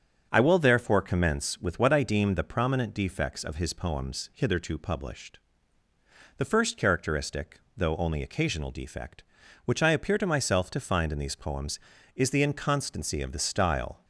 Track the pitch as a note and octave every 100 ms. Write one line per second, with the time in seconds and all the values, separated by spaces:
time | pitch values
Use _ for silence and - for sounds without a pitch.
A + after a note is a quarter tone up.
0 | _ _ _ A2 C3+ F#3 C#3 A#2+ - G2+
1 | - F2+ F2 D2 - - F2+ - B2 D3+
2 | B2+ G#2+ G2+ F2 - - B2 C3 A2+ G#2
3 | F#2+ - C#2+ - - D#2 E2+ - F2+ C#2+
4 | C2+ - - - B2 F2+ - D#2 - D2
5 | C2+ - - - _ _ _ _ _ _
6 | _ - - _ C3+ A3 A3+ - G#2 F2
7 | - D2 - C#2+ D2 - _ - E2 D#2+
8 | E2+ D2+ C2+ - D#3 F2 C#2 C2+ B1+ -
9 | A#1+ - _ _ - - - A#2+ D#3+ D3+
10 | - G#3 F#3+ D3 - F#2 F2+ C#3+ - F2+
11 | D#2+ D2 C#2+ - - C#2 C#2+ - - -
12 | _ - C3 C#3 C#3+ C#3+ - C#3+ - -
13 | - D2+ C2 C#2+ - - F2+ C#2 A#1 -